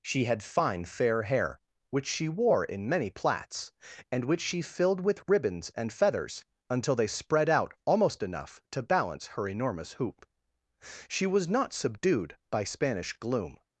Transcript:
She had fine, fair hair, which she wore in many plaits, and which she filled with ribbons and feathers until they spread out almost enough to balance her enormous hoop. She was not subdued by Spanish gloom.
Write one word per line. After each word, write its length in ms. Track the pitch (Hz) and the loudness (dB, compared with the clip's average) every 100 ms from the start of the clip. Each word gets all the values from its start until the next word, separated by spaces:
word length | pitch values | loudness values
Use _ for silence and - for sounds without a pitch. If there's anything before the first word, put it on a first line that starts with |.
She 220 | - 135 | -2 0
had 160 | 120 113 | 0 0
fine, 440 | - - 156 90 | 0 0 2 -2
fair 360 | 85 - 120 113 | -6 0 2 2
hair, 360 | 107 131 90 - _ _ _ | 0 0 0 -4 _ _ _
which 160 | 139 135 | -4 -2
she 200 | - 160 | -4 -4
wore 380 | 170 240 123 | 0 4 4
in 240 | 85 98 104 | 2 -4 -2
many 220 | 170 104 | 0 -2
plaits, 600 | - 156 104 - - - _ - - - | -2 0 0 -4 -12 -12 _ -20 -20 -4
and 140 | 127 | -2
which 160 | 123 165 | 0 0
she 200 | - 175 | 0 -4
filled 380 | 165 - 180 190 | -6 0 2 2
with 220 | 185 196 - | 0 -2 2
ribbons 420 | 196 113 90 - | 2 2 -4 -8
and 180 | - 113 | -6 -6
feathers 500 | - 202 110 71 - _ _ _ | 2 2 2 -6 -10 _ _ _
until 240 | 127 131 | -2 2
they 120 | 123 107 | 2 0
spread 420 | - - 151 156 | -2 0 2 6
out 240 | 147 98 - | 4 4 -2
almost 380 | - 202 190 - | 2 4 4 2
enough 400 | 95 82 69 - _ | -4 -4 -8 -16 _
to 100 | 139 | -6
balance 460 | 117 185 98 71 - | 0 0 0 -6 -10
her 200 | - 101 | -6 -4
enormous 460 | 101 131 87 80 | -2 -2 -4 -8
hoop. 320 | - 117 - - _ _ _ _ _ - - - | -4 -6 -6 -20 _ _ _ _ _ -18 -18 -8
She 200 | - 190 | -2 2
was 200 | 196 170 | 2 2
not 260 | 233 262 | 0 0
subdued 600 | - - 107 185 143 85 - _ | -2 -4 0 2 2 0 -10 _
by 140 | 110 | -2
Spanish 500 | 101 - 139 101 - - | -2 -2 0 0 -4 -6
gloom. 400 | 113 123 82 - _ _ | -2 -2 -2 -10 _ _